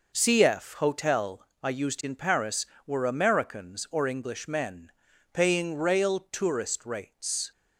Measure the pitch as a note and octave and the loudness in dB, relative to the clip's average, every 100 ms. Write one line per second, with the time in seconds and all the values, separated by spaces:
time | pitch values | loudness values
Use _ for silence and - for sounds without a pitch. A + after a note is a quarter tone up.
0 | _ - - A#3 D#3 G2+ - - D3 D3 | _ -2 4 8 6 6 -10 0 0 2
1 | D3+ B2+ G2+ F#2+ _ _ - C3 C#3+ - | 2 2 0 -8 _ _ -6 -2 -4 -4
2 | C#3 C3 E3+ E3 G#2+ - - - - C#3 | -8 -4 0 0 0 -4 -8 -12 -6 -2
3 | B2+ C3 G3+ G3 A#2+ A2 F2+ G2+ - D#3+ | 0 2 2 2 0 -10 -12 -12 -6 -2
4 | C#3 C3 B2 A#2 - D3+ A#2+ F2+ D#2+ _ | -2 -2 -8 -10 -6 -4 -4 -10 -20 _
5 | _ _ _ - F3+ F3 E3+ D3+ E3 F#3+ | _ _ _ 2 4 4 0 -2 2 2
6 | G3 F#3+ _ - F#3+ C3 G#2+ - A#2 A2+ | 2 0 _ -2 0 0 -2 -6 -6 -8
7 | F#2+ _ - - - _ _ | -8 _ -6 -6 -6 _ _